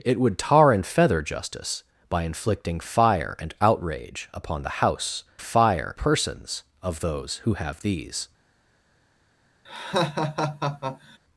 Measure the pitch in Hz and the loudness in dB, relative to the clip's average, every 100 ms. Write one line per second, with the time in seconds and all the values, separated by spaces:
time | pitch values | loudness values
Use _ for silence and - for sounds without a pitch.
0 | - 120 123 92 - 147 147 104 92 - | 0 2 2 0 4 8 8 6 2 2
1 | 170 82 73 58 - - - - _ _ | 4 2 -2 -8 -8 -10 -8 -10 _ _
2 | _ 87 82 80 - 101 - 82 - - | _ -4 -4 -4 -2 -2 -4 -6 -2 2
3 | 117 95 55 - 80 - 104 - 85 67 | 4 2 -2 -8 -12 2 2 2 -2 -6
4 | 60 - - - - 78 69 - 113 73 | -8 -14 -12 -14 -8 -6 -6 0 0 0
5 | - - _ - - 117 113 85 50 - | -6 -8 _ -18 0 4 4 2 -4 -2
6 | 147 - - - - - _ _ 92 82 | 0 0 -2 -8 -12 -12 _ _ -8 -4
7 | 85 73 64 - 117 98 76 - 104 90 | -4 -4 -8 -6 -4 -2 -6 -4 -4 -4
8 | 57 - - _ _ _ _ _ _ _ | -6 -10 -12 _ _ _ _ _ _ _
9 | _ _ _ _ _ _ - - - 190 | _ _ _ _ _ _ -20 -16 2 4
10 | 165 - 156 - 147 - 143 - 135 135 | 4 2 0 2 0 0 -4 -2 -6 -6
11 | - - _ | -18 -20 _